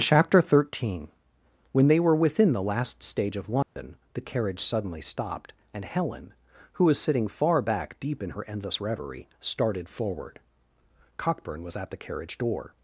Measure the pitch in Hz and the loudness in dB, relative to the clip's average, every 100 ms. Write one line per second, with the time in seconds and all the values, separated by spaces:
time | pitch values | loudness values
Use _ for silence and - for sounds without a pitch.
0 | - 151 165 185 - 143 147 - 113 90 | 6 6 8 4 6 4 4 -6 -6 -6
1 | 76 _ _ _ _ _ _ 135 143 160 | -10 _ _ _ _ _ _ 2 4 4
2 | 170 156 160 - 208 110 98 104 127 - | 4 4 2 4 2 2 0 0 -2 0
3 | - - 101 98 95 127 139 - - - | -2 0 -2 -4 -4 -2 -2 -8 -14 -18
4 | _ - 131 127 107 90 - 113 98 80 | _ -12 -6 -4 -4 -2 0 0 -4 -2
5 | - - 107 - - _ _ 104 104 180 | -2 -2 -6 -8 -12 _ _ -12 -6 -4
6 | 160 69 - _ _ - - - 175 143 | -4 -6 -16 _ _ -20 -20 2 4 6
7 | - 135 107 - 156 165 107 101 76 - | 4 2 -2 0 0 2 0 -4 -6 -8
8 | 139 147 92 101 - 104 98 - 104 117 | -8 -6 -8 -10 -8 -8 -4 -4 -2 -6
9 | 71 64 - _ - - 113 95 87 - | -8 -12 -16 _ -2 0 0 0 -8 -6
10 | 107 82 67 - _ _ _ _ _ _ | -6 -6 -10 -16 _ _ _ _ _ _
11 | _ - - 160 - 78 87 95 95 - | _ -6 -4 -4 -8 -10 -2 -2 -2 -10
12 | - 76 82 - 120 87 - _ | -8 -8 -6 -4 -2 -2 -8 _